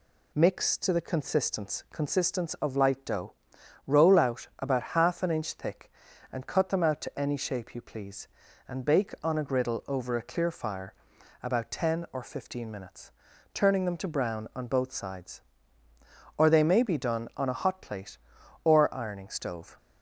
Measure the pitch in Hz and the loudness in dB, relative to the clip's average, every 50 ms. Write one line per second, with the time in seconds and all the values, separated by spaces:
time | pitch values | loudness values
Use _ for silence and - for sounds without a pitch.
0 | _ _ _ _ _ _ _ 143 160 190 185 - - - - - - - 170 170 | _ _ _ _ _ _ _ 4 4 4 4 0 -4 -4 -4 -2 -2 0 0 0
1 | - - - 156 - - - 151 - - - - 101 - - - - _ - - | 0 0 -4 -4 -2 0 0 0 0 0 -6 -8 -8 -8 -10 -12 -12 _ -4 -4
2 | 151 139 - 185 170 - - 190 175 156 - - 151 143 131 139 135 135 135 135 | -4 0 0 0 0 0 -2 -4 -4 -4 -4 -4 -4 -2 2 2 4 2 2 0
3 | _ - 110 92 92 107 _ _ _ _ _ _ - - - _ _ - 139 147 | _ -4 -4 -4 -4 -8 _ _ _ _ _ _ -20 -20 -20 _ _ 2 6 6
4 | 156 185 196 175 139 123 117 - - - _ - - 135 135 123 - - - 165 | 8 8 8 6 4 2 0 -4 -12 -18 _ -10 -2 0 0 0 0 -2 2 2
5 | 165 180 175 - - 175 160 156 160 - - - - 110 - _ - _ _ _ | 2 2 2 0 -2 -2 0 -2 -2 -6 -10 -6 -8 -8 -8 _ -20 _ _ _
6 | _ - - - - _ - 127 127 - - 190 185 - - 185 170 156 151 - | _ -20 -20 -20 -18 _ -10 -10 -10 0 0 0 2 2 0 2 2 2 0 0
7 | - - _ 143 143 143 143 131 - - 139 123 110 - - 120 - - - 113 | -6 -10 _ -4 -2 -2 -2 -2 -2 -4 -4 -6 -6 -8 -12 -12 -12 -8 -10 -10
8 | 101 98 101 - - _ _ _ _ - - _ _ - 127 131 123 147 147 180 | -10 -8 -12 -14 -18 _ _ _ _ -20 -20 _ _ -10 -8 -4 2 4 4 4
9 | 208 - - _ - 160 156 156 147 - 135 127 120 123 117 113 _ - 139 131 | 4 0 -10 _ -4 -2 -2 -2 -2 0 0 0 0 0 -2 -4 _ -4 -4 -4
10 | 120 123 123 117 113 - - 170 170 170 - - - 110 98 95 95 95 _ _ | -2 -2 -2 -4 -4 -4 -4 -2 -2 -2 -4 -4 -6 -6 -6 -6 -10 -12 _ _
11 | _ _ _ _ - - _ _ - 123 123 120 113 _ - - - 160 160 170 | _ _ _ _ -20 -20 _ _ -6 -2 -2 -2 -2 _ -6 -2 0 0 0 -2
12 | 170 - - 131 120 - - 139 - - - 120 117 110 110 101 95 90 _ - | -4 -8 -8 -10 -10 -8 -10 -10 -10 -8 -8 -8 -6 -6 -8 -10 -10 -12 _ -20
13 | - - _ _ _ _ - _ _ _ _ - 208 196 196 190 185 180 175 - | -20 -20 _ _ _ _ -20 _ _ _ _ 2 2 4 4 4 0 -2 -2 -4
14 | - 175 147 143 123 117 113 110 110 - _ 127 123 120 135 131 127 123 - - | -6 -4 -2 -2 -2 -2 -4 -6 -8 -8 _ -8 -4 0 0 0 0 -2 -6 -8
15 | - 95 95 92 92 - - - _ _ _ _ _ _ _ _ _ _ _ _ | -8 -8 -8 -10 -12 -16 -20 -20 _ _ _ _ _ _ _ _ _ _ _ _
16 | - _ - - - - _ - 156 156 156 156 151 160 180 226 254 226 170 127 | -20 _ -20 -20 -20 -16 _ 2 4 6 6 6 6 6 4 4 4 2 -2 -2
17 | - 120 117 113 113 - _ - 139 127 127 - - 190 - _ - - 107 95 | 0 -2 -2 -2 -4 -8 _ -2 -2 -2 -2 0 -2 -2 -2 _ -10 -10 -8 -8
18 | 95 - - _ _ _ _ - - - - - _ 165 156 151 151 - - 131 | -8 -12 -18 _ _ _ _ -20 -20 -20 -20 -2 _ 6 6 6 6 4 0 -4
19 | 120 107 101 98 95 98 - - - 104 87 85 80 - - _ _ _ _ _ | -6 -6 -8 -10 -12 -12 -12 -8 -6 -6 -8 -8 -12 -16 -20 _ _ _ _ _